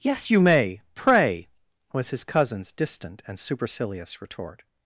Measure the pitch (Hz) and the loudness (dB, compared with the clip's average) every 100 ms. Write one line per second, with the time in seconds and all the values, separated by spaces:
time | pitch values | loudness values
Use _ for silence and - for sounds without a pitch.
0 | 269 269 - 214 180 156 101 95 _ - | -2 -2 4 6 6 6 2 -6 _ -2
1 | - 240 131 85 - _ _ _ _ 135 | 4 4 4 -2 -10 _ _ _ _ -4
2 | 123 131 - 160 127 101 92 - 156 - | -2 -4 0 0 0 -2 -10 -6 -4 -4
3 | 82 95 - 98 - 131 120 - 113 92 | -10 -14 -10 -6 -4 -4 -4 -4 -4 -8
4 | 87 - 98 - 82 92 _ _ | -10 -10 -12 -12 -12 -14 _ _